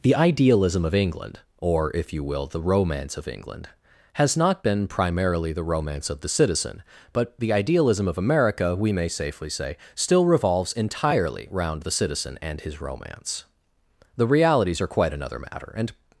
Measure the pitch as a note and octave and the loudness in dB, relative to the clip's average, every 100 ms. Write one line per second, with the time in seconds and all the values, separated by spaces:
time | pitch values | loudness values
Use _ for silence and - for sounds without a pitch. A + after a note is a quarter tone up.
0 | B2 C3+ E3+ C#3+ C3 A2 F#2+ F2+ D#2+ G2 | 4 4 4 4 4 6 4 2 0 2
1 | F#2+ D#2 G1+ - _ _ F2 E2 D#2 E2+ | 0 -4 -12 -16 _ _ 0 0 0 -2
2 | - D#2 C#2+ C#2+ C#2+ E2 E2+ G2 F2+ C#2+ | -4 -6 -4 -4 -4 -4 2 2 2 -2
3 | C2+ - - G#1 G#1 - - _ _ _ | -6 -10 -10 -12 -14 -14 -16 _ _ _
4 | _ - D3 D#3+ E3+ F#3+ A2 G2+ G2 - | _ 0 2 4 2 2 0 0 -2 0
5 | F2+ F2 F#2 E2+ E2 D#2+ E2 D#2+ D2 C#2+ | 0 2 0 0 -2 -4 -2 -2 -2 -6
6 | - C#2+ - - C3+ E2 - - - - | -8 -8 -4 2 2 2 -4 -10 -20 -20
7 | - A#2+ A#2+ - A2+ G#2 G#2 E3+ C3+ G2+ | -8 -4 -4 -4 0 0 2 2 4 2
8 | F#2+ - G2+ D#3 A#2 - F2+ F2+ G#2+ F#2+ | 0 0 0 2 2 2 -2 0 0 0
9 | E2+ - D2 - D#2 - C2+ - - - | -2 -4 -6 -8 -10 -8 -8 -10 -14 -8
10 | - F3+ F3 D#3+ G2 F2+ F2+ - G#2+ - | 2 4 6 4 4 2 0 -2 -4 0
11 | D3+ C3 E2 G1+ - F#2+ E2+ D#2 E2 - | 0 2 0 -6 -8 -4 -4 -4 -4 -2
12 | F#2 C#2+ C#2 B1+ D#2+ D2+ - C#2+ C#2 B1 | -2 -4 -8 -8 -10 -8 -10 -10 -10 -10
13 | G1+ G1+ - - - _ _ _ _ _ | -14 -14 -10 -10 -12 _ _ _ _ _
14 | _ - A#2 D3 E3 C#3+ F2+ E2 F#2 - | _ 0 4 6 6 4 2 0 -2 2
15 | E2 D2 C2 A#1+ - - - - A2+ - | 0 0 -8 -10 -12 -12 -10 -6 -6 -6
16 | _ _ | _ _